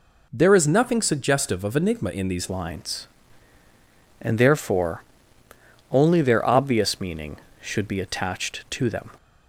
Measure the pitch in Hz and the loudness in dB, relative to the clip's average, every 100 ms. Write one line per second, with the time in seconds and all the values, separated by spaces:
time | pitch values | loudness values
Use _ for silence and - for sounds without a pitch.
0 | _ _ _ 117 175 196 151 190 247 233 | _ _ _ 2 6 6 6 2 2 0
1 | - 151 131 139 - 92 104 135 190 233 | 0 -2 0 0 0 -4 -2 0 0 -2
2 | 92 98 95 90 - 92 85 82 - - | -4 -4 -4 -4 -4 -6 -6 -8 -10 -12
3 | - _ _ - _ _ _ _ _ _ | -12 _ _ -20 _ _ _ _ _ _
4 | _ _ - 113 123 151 - 95 87 85 | _ _ -4 2 2 2 0 -2 -2 -6
5 | _ _ _ _ _ - _ _ _ 131 | _ _ _ _ _ -20 _ _ _ 2
6 | 156 175 131 113 - 127 135 113 98 - | 4 4 4 2 4 2 2 0 0 -4
7 | 95 78 76 - - _ - - 101 98 | -8 -8 -10 -14 -20 _ -8 -6 -4 -6
8 | 90 - 92 90 - - - - 120 95 | -6 -6 -6 -6 -8 -10 -12 -4 -4 -4
9 | - - _ _ | -12 -20 _ _